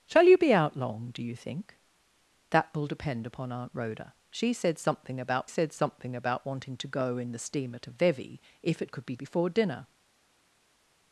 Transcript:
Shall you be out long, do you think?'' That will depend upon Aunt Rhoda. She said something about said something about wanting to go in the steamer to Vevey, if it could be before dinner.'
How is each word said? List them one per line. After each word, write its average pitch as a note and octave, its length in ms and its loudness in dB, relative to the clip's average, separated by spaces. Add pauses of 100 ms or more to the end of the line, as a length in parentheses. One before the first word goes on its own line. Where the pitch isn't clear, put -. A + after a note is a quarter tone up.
Shall E4 160 6
you F#4 120 12
be E4+ 160 4
out E3 240 4
long, A#2+ 360 -6
do - 100 -10
you A#2+ 140 -6
think?'' - 420 -10 (720)
That - 260 2
will D3 120 -2
depend C3+ 400 -6
upon B2 240 -8
Aunt B2 200 -8
Rhoda. A2+ 440 -6 (160)
She A#3 200 0
said F3 280 0
something C3 400 -2
about B2+ 320 -2
said D#3+ 300 -2
something B2+ 420 -2
about B2 340 -2
wanting C3+ 300 -8
to - 100 -10
go B2+ 320 -2
in A#2+ 140 -6
the A#2 60 -8
steamer B2+ 380 -6
to B2+ 140 -14
Vevey, C3+ 500 0 (220)
if - 180 -2
it - 100 -8
could - 140 -10
be C3 100 -6
before E3+ 340 -2
dinner.' E3+ 400 -2 (1200)